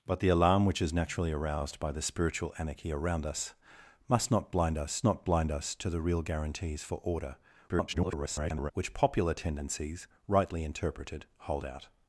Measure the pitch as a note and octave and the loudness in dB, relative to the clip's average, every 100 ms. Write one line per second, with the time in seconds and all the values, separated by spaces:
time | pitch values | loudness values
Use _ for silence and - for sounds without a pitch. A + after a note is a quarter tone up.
0 | - F2+ F#2+ F2 F2 G2 G2+ E2+ F2 E2+ | -2 2 6 8 8 8 4 2 0 0
1 | E2 - E2+ D2+ D2+ D2+ D2 - D2+ D2 | 0 0 0 0 -2 -2 -4 -4 -4 -4
2 | - - E2 - E2 - D#2+ C#2 E2+ D2 | -6 0 0 0 -6 -4 -6 -6 -6 -2
3 | E2+ E2+ D2 - - - - - - _ | -2 -2 -2 -6 -8 -12 -20 -20 -20 _
4 | - A#2+ - G#2+ - F2+ E2 D#2 D2 - | 0 0 4 0 2 2 2 0 -4 0
5 | A2 F2+ - E2+ D#2+ D2 - - G2 E2+ | 2 2 2 2 2 -2 -6 -6 -4 -2
6 | E2 E2+ D#2+ D#2 D2+ C#2+ E2 D2+ - - | 0 0 0 -2 -4 -4 -6 -6 -6 -6
7 | - E2 C#2+ C2+ _ - _ F2 E2+ - | -2 -4 -4 -12 _ -20 _ 0 0 0
8 | E2 D2+ C#2+ - D2+ D#2 D2+ - - - | 0 -2 -4 -4 -4 -2 -4 -4 -6 0
9 | C#3 - E2+ D#2+ F2 D2 C#2+ - D2+ F2 | 2 4 0 0 -4 -4 -6 -6 -6 -8
10 | - _ - G2 F2+ E2+ D#2 - D#2+ - | -14 _ 2 2 2 -4 -6 -2 -4 -4
11 | D2 D2+ - _ - D2 C#2 C2+ - _ | -10 -12 -14 _ -6 -4 -6 -12 -18 _